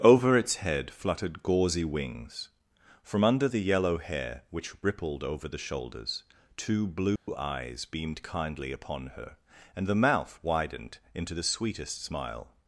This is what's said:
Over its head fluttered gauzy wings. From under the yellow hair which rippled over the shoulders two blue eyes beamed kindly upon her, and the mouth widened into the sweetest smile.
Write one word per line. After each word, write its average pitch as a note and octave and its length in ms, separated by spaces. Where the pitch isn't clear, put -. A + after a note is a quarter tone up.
Over B2+ 320
its A#2 200
head D2 340
fluttered F2 540
gauzy F2+ 420
wings. C2 640
From G2+ 200
under C3 240
the A#2 140
yellow F#2 380
hair C2+ 500
which - 340
rippled D#2 400
over D2 240
the D2 120
shoulders A#1+ 680
two G#2+ 300
blue F#2+ 500
eyes B1+ 500
beamed D#2+ 380
kindly D2 480
upon C2+ 360
her, - 180
and F#2+ 120
the G#2 120
mouth A#2+ 420
widened D#2+ 580
into F2 220
the E2+ 80
sweetest - 580
smile. A#1+ 480